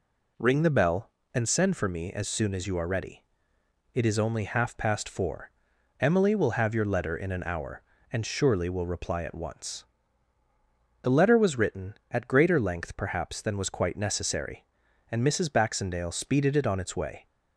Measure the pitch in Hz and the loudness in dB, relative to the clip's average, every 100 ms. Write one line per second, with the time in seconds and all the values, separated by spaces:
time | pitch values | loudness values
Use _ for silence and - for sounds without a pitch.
0 | _ _ _ _ 113 139 165 127 87 87 | _ _ _ _ 2 4 4 4 4 2
1 | - _ _ 127 117 - 190 170 98 85 | -4 _ _ -2 0 2 0 0 -2 -2
2 | 87 - 101 - 107 95 95 87 85 95 | -6 -6 -6 -2 0 0 -2 -2 -2 -2
3 | - - _ _ _ _ _ _ _ 127 | -4 -14 _ _ _ _ _ _ _ 0
4 | 117 107 110 113 98 120 120 - 113 104 | 0 2 0 -2 -2 -2 -2 -2 -2 -2
5 | - - 90 57 - _ _ _ _ _ | -4 -4 -4 -4 -14 _ _ _ _ _
6 | 139 185 196 214 139 110 110 110 104 95 | 2 4 4 4 2 2 0 2 0 0
7 | 82 85 95 90 85 85 67 - _ _ | 0 -4 -4 -4 -4 -6 -6 -12 _ _
8 | _ 120 107 - 143 95 87 90 87 87 | _ -6 -4 2 2 2 0 -2 -4 -6
9 | - 85 80 82 80 - - - _ _ | -4 -4 -4 -8 -10 -10 -12 -12 _ _
10 | _ _ _ _ _ _ _ _ _ _ | _ _ _ _ _ _ _ _ _ _
11 | 127 135 196 233 208 127 101 98 95 - | 2 4 6 6 4 2 0 0 -12 -14
12 | _ 120 - 127 175 165 98 85 - - | _ -6 2 4 6 4 0 -2 -8 -8
13 | 101 87 78 - 113 101 92 - 101 - | -6 -4 -6 -6 -4 -4 -6 -2 -2 0
14 | 101 - 98 80 67 - _ _ _ _ | -4 -2 -2 -4 -6 -12 _ _ _ _
15 | _ 117 131 - 170 117 110 - 98 87 | _ 0 0 0 0 2 0 -2 -4 -2
16 | 87 - - 139 139 147 131 98 92 - | -4 -6 0 2 2 2 0 -2 -4 -4
17 | 73 - _ _ _ | -6 -8 _ _ _